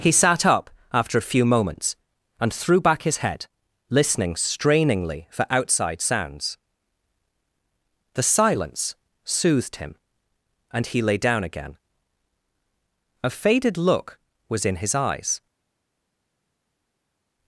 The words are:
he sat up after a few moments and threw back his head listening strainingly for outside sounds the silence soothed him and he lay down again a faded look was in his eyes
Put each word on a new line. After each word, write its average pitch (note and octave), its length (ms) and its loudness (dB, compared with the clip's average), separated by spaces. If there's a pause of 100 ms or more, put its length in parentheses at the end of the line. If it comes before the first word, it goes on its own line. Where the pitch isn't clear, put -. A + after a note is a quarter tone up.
he E3+ 100 4
sat F3 360 4
up B2+ 240 2 (200)
after A#2+ 280 0
a - 100 -4
few B2 160 4
moments A#2 500 0 (440)
and A2+ 120 0
threw F3 300 2
back D#3+ 220 2
his D#3 140 -2
head - 280 -6 (460)
listening A#2 440 2
strainingly G#2 960 0
for - 220 -4
outside G#2 500 -2
sounds D2+ 560 -4 (1600)
the - 80 0
silence C3 720 0 (300)
soothed - 500 0
him D2+ 200 -12 (800)
and A#2 140 -2
he A#2 160 0
lay G#2 140 2
down A2+ 260 0
again D2 340 -10 (1500)
a B2+ 60 -2
faded A#3 480 0
look E3+ 400 0 (320)
was A2 160 -2
in F#2+ 120 0
his G2+ 180 -4
eyes B2 460 -4 (2000)